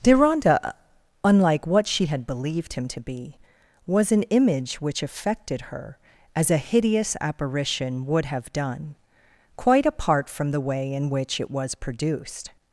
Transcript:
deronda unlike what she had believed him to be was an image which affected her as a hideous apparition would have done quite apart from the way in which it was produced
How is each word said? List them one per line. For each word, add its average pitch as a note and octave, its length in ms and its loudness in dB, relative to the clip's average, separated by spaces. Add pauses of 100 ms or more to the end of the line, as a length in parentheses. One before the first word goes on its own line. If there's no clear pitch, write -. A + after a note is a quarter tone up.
deronda C4 680 4 (500)
unlike F#3 440 4
what G3+ 180 2
she - 220 -2
had C#3 180 -4
believed D3 480 -6
him B2+ 160 -6
to B2 140 -10
be B2+ 340 -12 (500)
was G3+ 280 2
an G#3 120 4
image F#3+ 560 2
which D3 220 -4
affected C#3 600 -6
her - 360 -12 (380)
as D#3+ 120 2
a E3 80 4
hideous A3 640 2
apparition C3+ 840 -4
would D#3 200 0
have C3 260 -6
done C#3+ 420 -6 (600)
quite B3+ 280 4
apart D3+ 440 0
from C#3+ 240 -2
the D3 80 0
way C3+ 320 -4
in C#3 160 -2
which C3+ 320 -2
it - 100 -4
was C3+ 240 -4
produced - 760 -6 (200)